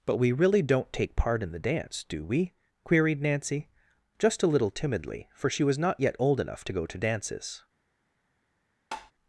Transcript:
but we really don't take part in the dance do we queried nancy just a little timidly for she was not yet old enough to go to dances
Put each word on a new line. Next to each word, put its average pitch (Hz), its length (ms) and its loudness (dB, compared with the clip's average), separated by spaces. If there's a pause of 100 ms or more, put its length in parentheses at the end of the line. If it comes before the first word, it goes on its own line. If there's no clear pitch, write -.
but 110 120 0
we 123 140 4
really 185 300 4
don't 131 300 0
take - 240 -4
part 117 280 2
in 85 80 -6
the 85 80 -10
dance - 440 -4
do 78 220 -8
we 147 280 0 (300)
queried 156 380 2
nancy 143 480 -2 (480)
just - 260 2
a 190 40 4
little 131 240 4
timidly 98 640 -4
for - 140 -2
she - 140 0
was 139 140 2
not 170 220 -2
yet 135 200 2
old 131 200 4
enough - 260 -6
to - 80 -6
go 87 140 -2
to - 120 -12
dances - 680 -6 (1600)